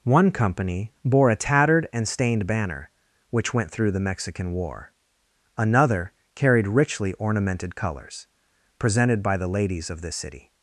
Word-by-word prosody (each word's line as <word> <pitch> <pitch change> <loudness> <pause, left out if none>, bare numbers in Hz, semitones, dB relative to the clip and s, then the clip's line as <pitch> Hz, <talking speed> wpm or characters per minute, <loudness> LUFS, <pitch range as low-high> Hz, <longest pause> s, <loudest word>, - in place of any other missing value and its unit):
One 160 +10 +6
company 100 - -3
bore 135 0 +6
a 110 - +3
tattered 150 +6 +4
and 115 -2 -2
stained 115 -6 0
banner, 95 -10 -4 0.4
which 115 -2 -1
went 120 -3 -1
through 110 -2 -1
the 95 - -3
Mexican 95 -1 -5
war. 90 -3 -8 0.7
Another 110 - +3 0.2
carried 125 -7 +4
richly 105 -5 +1
ornamented 100 -4 -3
colors, - - -8 0.5
presented 120 -1 +2
by 100 -1 0
the 90 0 -4
ladies 90 -3 -3
of 80 -2 -11
this 85 -2 -7
city. - - -9
105 Hz, 145 wpm, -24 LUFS, 95-120 Hz, 0.7 s, One